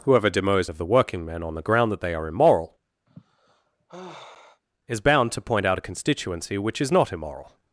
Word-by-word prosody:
Whoever 125 -6 +4
demurs 95 -1 +1
of 85 - -11
the - - -6
working 85 -3 +2
men 85 +1 -9
on 80 -1 -8
the 80 - -8
ground 115 +5 +2
that 100 - -6
they 85 -2 -4
are 80 0 -6
immoral, 80 - +3 2.1
is 115 -3 -5
bound 145 -5 +4
to - - -5
point 105 -4 -1
out 95 0 +2
a - - -7
constituency 95 - -4
which 110 +7 -4
is 140 - -2
not 185 -3 +3
immoral. 75 -4 -12
100 Hz, 185 wpm, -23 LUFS, 85-115 Hz, 2.1 s, Whoever